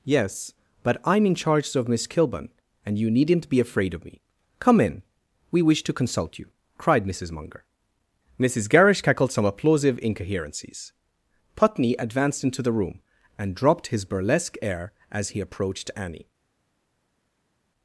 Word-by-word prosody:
"Yes; 130 -8 -1 0.3
but 120 0 0
I'm 200 +5 +4
in 180 - +2
charge 150 -3 0
of 130 -3 0
Miss 115 -1 -1
Kilburn, 165 +2 -1 0.4
and 105 0 -3
you 110 +1 0
needn't 155 +7 +2
be 130 - +3
afraid 110 -7 -1
of 85 - -11
me. - - -20 0.4
Come - - +6
in. - - -2 0.5
We 175 - +3
wish 155 -1 +4
to 160 - -3
consult 125 -4 -4
you," - - -16 0.3
cried - - +3
Missus 90 -2 -7
Munger. 75 -1 -14 0.8
Missus 125 -4 0
Gerrish 185 - +7
cackled 135 -2 +2
some 105 - 0
applausive 140 +6 +2
incoherencies. 95 -7 -7 0.6
Putney 215 - +2
advanced 135 +4 -2
into 130 0 -2
the 125 -2 0
room, 95 -5 -3 0.4
and 100 -3 -6
dropped 145 - +2
his 110 -6 -4
burlesque 100 - -1
air 90 -4 -6 0.2
as 105 0 -4
he 105 - -7
approached 95 0 -6
Annie. 90 -6 -11
120 Hz, 150 wpm, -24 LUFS, 100-150 Hz, 0.8 s, Gerrish